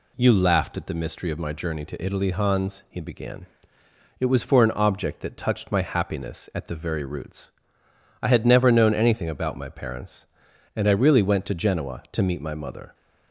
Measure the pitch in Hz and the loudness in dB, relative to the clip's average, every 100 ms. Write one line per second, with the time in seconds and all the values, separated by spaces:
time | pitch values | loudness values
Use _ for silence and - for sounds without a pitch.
0 | _ - 123 104 90 82 73 - - 82 | _ 2 4 6 4 4 0 -8 -6 -4
1 | 80 - 87 76 76 76 87 78 76 - | -4 -4 -6 -4 -6 -4 -6 -6 -8 -6
2 | 95 98 98 87 101 95 95 - _ 90 | -4 -2 -2 0 0 0 -2 -6 _ -10
3 | 78 - 57 50 92 _ _ _ _ _ | -10 -10 -12 -12 -16 _ _ _ _ _
4 | _ _ 127 127 - 131 113 - 107 98 | _ _ 0 0 4 4 4 4 0 0
5 | 80 - - - - 104 - 98 90 87 | -6 -6 -10 -6 -4 -4 -4 -4 -2 -4
6 | 85 73 60 - - 90 - 82 82 80 | -4 -6 -8 -10 -8 -8 -8 -8 -4 -4
7 | 69 71 - - - _ _ _ _ _ | -6 -8 -10 -14 -14 _ _ _ _ _
8 | _ _ 113 120 117 123 127 117 110 95 | _ _ 0 2 6 6 6 6 4 4
9 | 117 110 82 76 80 - 69 - 65 64 | 2 2 -2 -4 -6 -6 -12 -10 -10 -10
10 | 95 - _ _ _ _ _ - 104 101 | -12 -16 _ _ _ _ _ -2 2 4
11 | 135 139 95 98 - 87 104 87 69 64 | 6 6 4 0 0 -2 0 0 -4 -10
12 | - - 95 87 78 76 71 - - _ | -8 0 0 0 -4 -6 -8 -10 -16 _
13 | _ _ _ | _ _ _